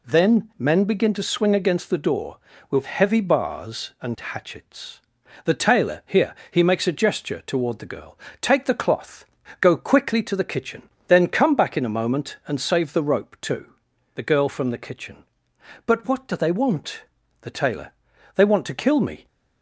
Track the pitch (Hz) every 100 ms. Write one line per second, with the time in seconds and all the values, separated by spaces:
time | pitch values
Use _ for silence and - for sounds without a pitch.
0 | 123 156 190 226 - _ 135 175 196 202
1 | 220 208 202 - 208 202 185 175 - 170
2 | 160 117 76 - _ - _ 139 - -
3 | 190 220 185 127 78 76 92 110 - _
4 | 123 113 - - - - _ - - -
5 | _ _ _ - - 156 - 233 107 78
6 | _ 190 135 - - 170 175 185 185 151
7 | 214 - - 85 - 135 120 110 92 80
8 | 76 _ - - - 277 262 254 - 139
9 | - - - _ - - 180 165 - 180
10 | - 226 - 190 180 139 - - _ _
11 | _ 180 175 - 302 269 160 165 120 110
12 | 117 135 - - - 143 - 175 160 170
13 | 147 123 - - - 127 - _ _ _
14 | _ - 120 147 143 - 127 120 - -
15 | - - _ _ _ _ - - - 233
16 | - 262 - 175 165 180 269 160 - -
17 | - _ _ _ 120 - 139 87 - _
18 | _ _ _ - 202 202 135 131 262 294
19 | 131 76 _ _ _ _